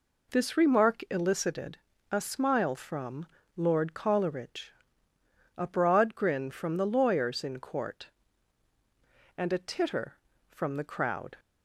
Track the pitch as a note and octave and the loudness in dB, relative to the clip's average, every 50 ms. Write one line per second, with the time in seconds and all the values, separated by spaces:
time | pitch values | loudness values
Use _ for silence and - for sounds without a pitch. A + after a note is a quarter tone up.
0 | _ _ _ _ _ _ - B3+ B3 - - D#4+ E4 D4 B3+ - G#3+ A3+ A3 - | _ _ _ _ _ _ -2 -2 -2 0 2 2 4 4 6 6 6 4 4 0
1 | - _ G#3 F3+ F3 F#3 G3 - - F3+ D#3 - - - - _ _ _ _ _ | -8 _ -4 0 0 0 0 0 -2 -4 -4 -6 -10 -12 -14 _ _ _ _ _
2 | _ _ - G3+ G3 - - - C4 C4+ C4+ A#3+ F#3+ C#3+ C3 - - - E3+ C#3+ | _ _ -4 -4 -4 -4 -4 -2 0 2 2 2 2 0 -2 -4 -8 -8 -8 -6
3 | C3 A#2+ B2+ C#3+ E3+ _ _ _ _ _ _ - E3+ E3+ E3 D#3 D#3+ E3 _ - | -6 -6 -8 -10 -12 _ _ _ _ _ _ 0 2 2 4 4 2 -2 _ -4
4 | - A3 G#3 G#3 G3 E3 D3 C3 A#2+ - _ - - - _ _ _ _ _ _ | 0 2 2 2 2 0 -4 -6 -12 -12 _ -18 -18 -18 _ _ _ _ _ _
5 | _ _ _ _ _ _ _ _ _ _ _ - F3 F3 - F3+ F3 F3 F3+ G3+ | _ _ _ _ _ _ _ _ _ _ _ -6 -6 -2 2 2 4 6 6 6
6 | A3+ A3+ - - G#3 F3+ C#3+ C3+ C3+ C3 - - - E3 D#3+ F3+ G3 G#3 G#3+ C4 | 6 4 0 -2 0 0 0 0 -2 -6 -8 -6 -4 -2 0 0 0 2 2 2
7 | C4+ A#3+ G3 D3+ B2 A#2+ B2+ - - C#3 C3 C3 - - - C#3+ A#2 G#2+ - _ | 4 4 4 2 0 0 -2 -4 -6 -6 -8 -10 -12 -8 -6 -6 -6 -6 -8 _
8 | - - _ _ _ _ _ _ _ _ _ _ _ _ _ _ _ _ _ _ | -20 -20 _ _ _ _ _ _ _ _ _ _ _ _ _ _ _ _ _ _
9 | _ _ _ _ _ _ _ - F3 F3 F#3 F3+ - - - - F4 - - C3 | _ _ _ _ _ _ _ -6 -2 0 -2 -2 -2 -6 -2 -2 -2 0 0 -4
10 | A2+ - - _ _ _ _ _ _ _ _ - E3+ D3 C#3 C#3+ D3 - - - | -6 -6 -12 _ _ _ _ _ _ _ _ -4 -4 -4 -4 -6 -8 -8 -4 -4
11 | D3 A#2+ G2+ F#2 - - - - _ _ _ _ | -2 -2 -2 -6 -8 -12 -16 -20 _ _ _ _